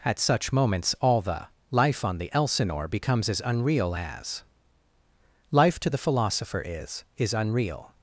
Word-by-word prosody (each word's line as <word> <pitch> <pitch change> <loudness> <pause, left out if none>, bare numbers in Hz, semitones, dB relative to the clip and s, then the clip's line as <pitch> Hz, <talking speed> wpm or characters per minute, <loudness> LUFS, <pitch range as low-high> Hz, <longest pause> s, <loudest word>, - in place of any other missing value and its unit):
At - - 0
such - - +2
moments 115 -10 +2
all 125 -3 +4
the - - -6 0.2
life 130 +2 +3
on 90 - -2
the 85 0 -8
Elsinore 95 - +1
becomes 110 +5 0
as 100 - -1
unreal 120 - +1
as 90 -3 -7 1.1
life 150 +4 +6
to - - +1
the 140 - -1
philosopher 125 - 0
is 85 -2 -9
is 120 -2 0
unreal. 110 +1 -2
115 Hz, 150 wpm, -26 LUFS, 90-130 Hz, 1.1 s, life